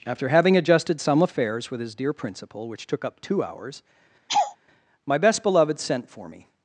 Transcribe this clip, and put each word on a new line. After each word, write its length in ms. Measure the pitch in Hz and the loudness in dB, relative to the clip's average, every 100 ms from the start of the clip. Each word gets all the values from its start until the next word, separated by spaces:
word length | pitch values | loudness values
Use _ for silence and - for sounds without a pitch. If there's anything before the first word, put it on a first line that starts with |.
After 240 | - 123 131 | -8 -6 4
having 280 | 160 175 190 | 4 6 4
adjusted 420 | 160 165 - 156 | 6 4 4 -2
some 240 | - 147 | 2 4
affairs 480 | 180 - 113 113 - | 2 0 -4 -4 -8
with 120 | 120 | -8
his 120 | 117 | -10
dear 200 | 110 135 | -6 -6
principal, 560 | 151 110 92 101 107 113 | -4 -10 -10 -16 -14 -12
which 180 | 107 - | -14 -8
took 180 | 147 | -6
up 160 | 123 _ | -6 _
two 220 | - 196 | -4 -4
hours, 400 | 92 - 117 - _ _ _ _ _ 831 - - _ _ _ _ - | -4 -10 -16 -16 _ _ _ _ _ -2 -2 -6 _ _ _ _ -4
my 120 | 143 | 2
best 260 | 202 214 | 2 2
beloved 360 | 208 185 151 147 | 2 2 2 0
sent 300 | - 131 - | -4 -6 -6
for 200 | - 87 | -16 -16
me. 180 | 85 _ _ | -18 _ _